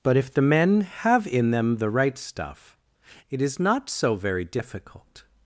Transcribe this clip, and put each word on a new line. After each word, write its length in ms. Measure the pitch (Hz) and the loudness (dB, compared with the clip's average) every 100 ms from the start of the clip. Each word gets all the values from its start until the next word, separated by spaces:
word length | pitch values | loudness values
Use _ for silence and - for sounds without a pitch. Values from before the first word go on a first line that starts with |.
But 140 | 135 131 | 2 2
if 160 | 131 | 2
the 80 | - | 0
men 400 | 139 156 175 208 | 4 4 4 2
have 460 | 196 - 226 240 208 | 0 -4 2 2 2
in 240 | 123 117 | 0 2
them 260 | 117 113 113 | 2 0 0
the 120 | 110 | 0
right 280 | 117 139 131 | 0 0 -2
stuff, 580 | - - 73 - - _ _ _ - - _ | -14 -10 -12 -12 -20 _ _ _ -20 -20 _
it 120 | 135 | -4
is 180 | 139 135 | -4 0
not 300 | 185 262 - | 0 0 -4
so 260 | - 127 | -2 0
very 300 | 104 98 92 | 0 -2 -2
difficult. 800 | 85 123 - 101 - - _ - _ _ | -2 -6 -6 -14 -16 -20 _ -20 _ _